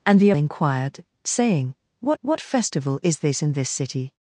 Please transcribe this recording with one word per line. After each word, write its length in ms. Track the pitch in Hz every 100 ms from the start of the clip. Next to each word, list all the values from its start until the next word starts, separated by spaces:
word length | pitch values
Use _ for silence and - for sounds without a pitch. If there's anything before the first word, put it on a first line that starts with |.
And 140 | - 202
the 120 | 202
inquired, 720 | 160 147 - 151 131 135 - - _
saying," 500 | - - 240 165 127 - _ _
What 180 | 254 302
What 180 | 254 311
festival 580 | - 254 208 160 139 135
is 160 | 175 156
this 220 | 151 135
in 100 | 151
this 180 | 139 127
city?" 440 | - 135 135 131 _ _